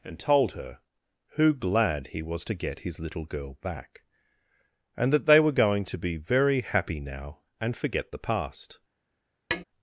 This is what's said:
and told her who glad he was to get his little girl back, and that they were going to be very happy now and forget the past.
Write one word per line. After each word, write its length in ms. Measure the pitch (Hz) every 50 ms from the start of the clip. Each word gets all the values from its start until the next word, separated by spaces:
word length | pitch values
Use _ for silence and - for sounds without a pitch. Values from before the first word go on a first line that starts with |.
| _
and 160 | 92 85 -
told 340 | - - 147 143 131 95 -
her 260 | 87 67 64 60 - _ _ _ _ _ _ _ _ _ _ -
who 180 | - 156 156 147
glad 540 | 127 107 90 95 110 110 90 76 71 67
he 140 | - - 82
was 240 | 80 80 82 80 -
to 100 | - 104
get 260 | 85 - 76 69 -
his 200 | - 87 80 -
little 260 | 80 78 - 82 78
girl 280 | - - 73 69 67 67 _
back, 400 | - 92 82 - - _ _ - _ _ _ _ _ _ _ _ _ _ _ _ _ _ _ _ _ _ _
and 180 | - 123 135 143
that 120 | 147 -
they 140 | 156 151 156
were 120 | 156 156
going 320 | 139 127 113 104 101 101 98
to 140 | - -
be 180 | 85 87 90 85
very 460 | 80 76 - 123 131 139 143 139 131
happy 380 | - - - 98 - - 85 73
now 400 | 69 69 67 69 69 73 71 _ _ _ _ _
and 160 | 113 117 120
forget 360 | - - 131 98 78 - _
the 80 | - -
past. 600 | - - 113 101 78 67 - - - - - _ _ _ _ _ _ _ _ _ _ _ _ _ _ _ - - 175 _ _ _